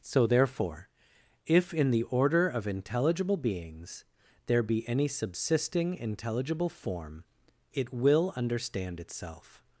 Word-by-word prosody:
So 125 Hz, -4 st, +3 dB
therefore, 120 Hz, -, +1 dB, 0.6 s
if 175 Hz, +2 st, +4 dB
in 145 Hz, -5 st, +3 dB
the 115 Hz, -1 st, +3 dB
order 145 Hz, +9 st, +3 dB
of 120 Hz, -, -4 dB
intelligible 145 Hz, -, 0 dB
beings 85 Hz, -, -6 dB, 0.4 s
there 120 Hz, 0 st, +4 dB
be 110 Hz, +1 st, -1 dB
any 135 Hz, +5 st, +1 dB
subsisting 155 Hz, -, -1 dB
intelligible 120 Hz, -, -3 dB
form, 80 Hz, -, -8 dB, 0.5 s
it 130 Hz, -1 st, -4 dB
will 145 Hz, +9 st, +4 dB
understand 115 Hz, -8 st, -3 dB
itself. 80 Hz, -1 st, -12 dB
120 Hz, 115 wpm, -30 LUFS, 100-155 Hz, 0.6 s, if